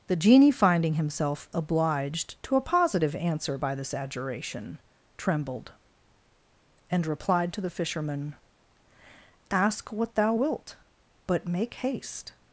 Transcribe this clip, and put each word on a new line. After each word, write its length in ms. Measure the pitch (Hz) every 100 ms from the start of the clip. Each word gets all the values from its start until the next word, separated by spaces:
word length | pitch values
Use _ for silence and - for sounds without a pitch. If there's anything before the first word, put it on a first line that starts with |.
| -
The 80 |
genie 360 | 180 185 262 285
finding 440 | 254 190 170 165
himself 520 | 156 151 - 147 147 -
obliged 880 | - 151 160 160 143 143 165 - -
to 120 | -
a 60 | 269
positive 540 | 262 349 349 180 151
answer 420 | - 170 156 - 139
by 180 | 139
this 200 | 135 135
adjuration, 840 | - 135 127 135 117 - 120 104 156 _ _ _ -
trembled; 560 | - 156 135 127 - - _ _ _ _ _ _ _ _ _ _ _
and 160 | 180 160
replied 460 | 151 - 175 175
to 80 | 185
the 100 | 185
fisherman, 640 | - 165 165 151 143 147 147 _ _ _ _ _ - - - - _ _
"Ask 420 | 196 202 - -
what 220 | 214 226
thou 200 | - 214
wilt, 440 | 226 294 269 - - _ _ _ _ -
but 220 | 175 170
make 260 | 175 240
haste." 580 | - 254 262 - - - - _